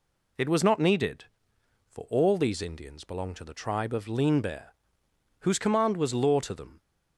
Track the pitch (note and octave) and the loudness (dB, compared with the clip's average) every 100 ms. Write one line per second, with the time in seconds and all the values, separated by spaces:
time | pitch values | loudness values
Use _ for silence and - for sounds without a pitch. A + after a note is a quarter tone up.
0 | _ _ _ - C3 E3 F#3+ A3 E3 F#3+ | _ _ _ -6 0 4 4 4 4 4
1 | F#2 C2 - _ _ _ _ _ _ - | 0 -4 -20 _ _ _ _ _ _ -16
2 | - A#2+ F3 G3 C3 F2 F2+ D#2 C#2+ D2 | -2 2 4 4 0 0 -6 -10 -14 -16
3 | - F2+ F#2 E2+ D#2+ D#2+ - G#2+ A2+ A#2 | -10 -6 -6 -8 -14 -10 -4 -4 -2 -6
4 | G#2 A#2 C#3+ D3+ G2+ C#2+ - _ _ _ | -4 0 2 2 0 -8 -14 _ _ _
5 | _ _ _ _ F3+ F#3+ G#3 A3 A3 F#3 | _ _ _ _ -2 0 0 2 2 0
6 | C#3+ B2 C#3 C#3+ - D#2+ C2+ C2+ _ _ | -2 2 2 2 0 -10 -12 -18 _ _
7 | _ | _